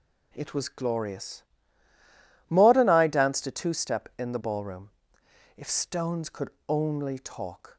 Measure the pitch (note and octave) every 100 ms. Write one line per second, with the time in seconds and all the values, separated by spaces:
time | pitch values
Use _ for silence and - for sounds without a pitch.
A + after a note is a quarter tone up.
0 | _ _ _ - D3+ C#3+ C3 - B2+ A#2
1 | G#2+ F#2+ - - _ _ _ _ _ _
2 | _ _ _ _ _ E3+ G#3+ B3+ A#3 E3
3 | D#3+ D3 C3+ C#3 C#3 - F3 D#3+ - A2
4 | - - B2 A#2+ A2+ G#2 G2+ F#2 G#2 _
5 | _ _ _ _ _ - - - - F3
6 | E3 E3+ D#3 - C#3+ _ - D3+ D#3 D3
7 | C#3 C3 - - F#2+ F2 -